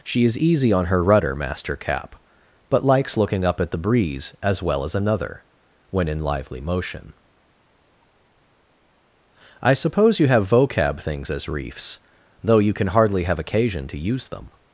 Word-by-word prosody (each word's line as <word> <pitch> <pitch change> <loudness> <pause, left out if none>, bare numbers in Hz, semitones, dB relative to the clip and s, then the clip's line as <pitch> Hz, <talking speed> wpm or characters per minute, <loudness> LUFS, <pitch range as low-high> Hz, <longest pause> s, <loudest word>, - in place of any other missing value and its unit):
"She 120 -1 +1
is 120 +1 +2
easy 155 -7 +3
on 90 -1 +2
her 90 0 +1
rudder, 100 -8 +4
master 70 -2 -5
Cap; - - -6 0.6
but - - +3
likes 135 -2 +3
looking 100 -3 0
up 90 0 0
at 85 - -2
the - - -5
breeze 85 - -1
as - - -1
well 70 -1 -1
as - - -5
another, 105 +1 -3 0.5
when 90 -3 -1
in 75 0 -4
lively 70 -3 -5
motion." 90 +6 -6 2.5
"I 135 +2 +5
suppose 200 - +3
you 155 - +6
have 115 -8 +3
vocab 125 +4 +3
things 70 -3 -7
as - - -5
reefs, - - -5 0.4
though 115 -1 +5
you 105 0 +3
can 100 0 -2
hardly 105 -4 +3
have 90 -2 -2
occasion 95 - -2
to 70 - -10
use 115 - -3
them?" - - -15
100 Hz, 165 wpm, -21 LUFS, 80-120 Hz, 2.5 s, you